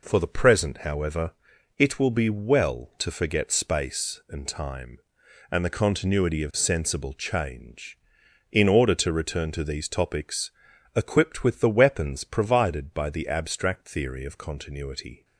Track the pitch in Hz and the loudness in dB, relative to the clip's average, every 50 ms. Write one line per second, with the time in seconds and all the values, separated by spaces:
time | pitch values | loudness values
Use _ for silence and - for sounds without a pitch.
0 | _ - - 98 82 - _ - - 127 110 92 85 73 65 - - 76 73 73 | _ 0 0 0 0 0 _ 6 6 6 6 6 2 -4 -8 -6 -6 -4 -4 -2
1 | 76 76 - 85 82 85 _ _ _ _ _ _ _ _ _ - 139 139 - - | -4 -2 -2 -4 -4 -4 _ _ _ _ _ _ _ _ _ 2 2 2 4 2
2 | 135 131 113 117 113 110 107 104 101 113 139 135 95 71 62 60 62 _ _ _ | 0 2 2 2 0 0 -2 -4 0 2 2 4 4 2 -2 -6 -10 _ _ _
3 | - - - - 87 78 80 78 - - - - - - 82 76 69 65 - - | -8 -8 -4 -4 -4 -2 -2 -4 -2 -2 -2 -4 -2 0 -2 -2 -2 -4 -6 -8
4 | - - - - _ - - 71 69 - - - 76 69 65 65 62 60 58 - | -8 -8 -8 -12 _ -12 -12 -10 -10 -10 -8 -8 -8 -8 -8 -10 -12 -14 -18 -20
5 | _ _ _ _ _ _ - - - _ - 87 87 87 - - 107 104 98 - | _ _ _ _ _ _ -20 -20 -10 _ -2 0 0 -2 0 2 2 2 2 0
6 | - 95 98 101 92 85 80 78 76 71 - - - - 87 82 82 - - 76 | 0 0 2 2 2 2 0 -2 -4 -4 -4 -2 0 0 0 0 0 -2 -4 -4
7 | 69 67 69 - - - - 87 76 65 62 60 58 58 - - - - - _ | -6 -8 -10 -10 -8 -4 -4 -4 -4 -6 -10 -14 -18 -20 -20 -18 -20 -20 -20 _
8 | _ _ _ _ _ _ _ _ _ _ - 147 104 98 95 113 123 107 90 - | _ _ _ _ _ _ _ _ _ _ 4 4 6 8 8 8 8 6 4 2
9 | - 90 80 80 80 - - 87 80 80 78 82 76 76 76 76 73 - - - | 2 0 0 -2 -2 -2 -4 -4 -4 -2 -4 -4 -4 -4 -4 -6 -6 -6 -2 -2
10 | 87 - - 76 73 - - - - - _ _ _ - - _ _ _ _ 113 | -2 -2 -2 -8 -6 -6 -8 -8 -8 -8 _ _ _ -20 -20 _ _ _ _ -4
11 | - - - - 151 - - - - 123 - - - 117 107 110 131 139 - - | -4 4 4 4 4 4 -2 -2 -2 -2 0 2 0 2 6 6 6 6 4 -2
12 | 78 71 69 - - _ - - 107 107 123 123 117 90 76 76 71 71 _ 78 | -6 -4 -6 -8 -10 _ -2 -2 2 4 4 4 4 2 0 -4 -8 -6 _ -4
13 | 73 76 73 80 76 - 76 82 80 - - - - 92 92 _ _ - - 78 | -4 -2 -4 -4 -4 -2 -4 -4 -4 -6 -6 -2 -2 -2 -2 _ _ -8 -6 -6
14 | 71 64 65 65 67 73 - - - - 76 67 - - 69 71 71 67 65 - | -6 -6 -6 -8 -10 -10 -12 -10 -10 -10 -10 -10 -10 -12 -10 -10 -10 -8 -10 -10
15 | - 62 62 _ _ _ _ | -12 -14 -18 _ _ _ _